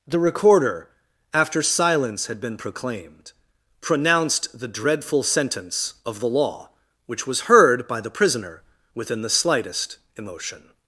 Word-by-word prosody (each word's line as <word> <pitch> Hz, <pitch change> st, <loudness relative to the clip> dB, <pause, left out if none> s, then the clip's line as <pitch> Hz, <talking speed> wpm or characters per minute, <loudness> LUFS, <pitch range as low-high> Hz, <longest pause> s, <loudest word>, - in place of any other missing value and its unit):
The 170 Hz, -, -1 dB
Recorder, 190 Hz, +4 st, +3 dB, 0.4 s
after 155 Hz, 0 st, +2 dB
silence 155 Hz, -, +1 dB
had 115 Hz, -3 st, -10 dB
been 115 Hz, -3 st, -8 dB
proclaimed, 95 Hz, -, -11 dB, 0.5 s
pronounced 165 Hz, -4 st, +1 dB
the 125 Hz, -, -9 dB
dreadful 145 Hz, +5 st, -2 dB
sentence 120 Hz, -, -1 dB
of 115 Hz, -3 st, -8 dB
the 120 Hz, -, -2 dB
law, 140 Hz, +5 st, -2 dB, 0.4 s
which -, -, -7 dB
was 130 Hz, -2 st, -1 dB
heard 125 Hz, -, +6 dB
by 120 Hz, -2 st, -5 dB
the 115 Hz, -, -9 dB
prisoner 120 Hz, -, -1 dB, 0.3 s
within 110 Hz, -, -6 dB
the 115 Hz, -, -7 dB
slightest -, -, 0 dB, 0.2 s
emotion. -, -, -12 dB
130 Hz, 130 wpm, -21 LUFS, 115-160 Hz, 0.5 s, heard